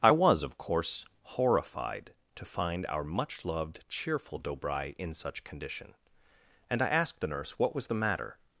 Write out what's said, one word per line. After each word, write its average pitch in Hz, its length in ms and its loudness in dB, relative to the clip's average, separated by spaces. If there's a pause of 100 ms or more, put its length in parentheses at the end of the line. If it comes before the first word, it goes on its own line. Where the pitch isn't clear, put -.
I 117 80 12
was, 156 300 8
of 69 160 -6
course, - 480 0 (180)
horrified 117 880 0 (220)
to - 100 -10
find 87 420 -2
our 76 160 -2
much 90 420 -4
loved, 80 420 -4
cheerful - 520 -4
Dobrai 71 580 -4
in 82 160 -6
such - 300 -8
condition, 71 500 -10 (760)
and 117 120 0
I 123 60 2
asked 160 320 0
the - 80 -2
nurse 73 320 -6
what 127 160 2
was 135 120 -4
the 120 60 -2
matter 104 440 -2 (240)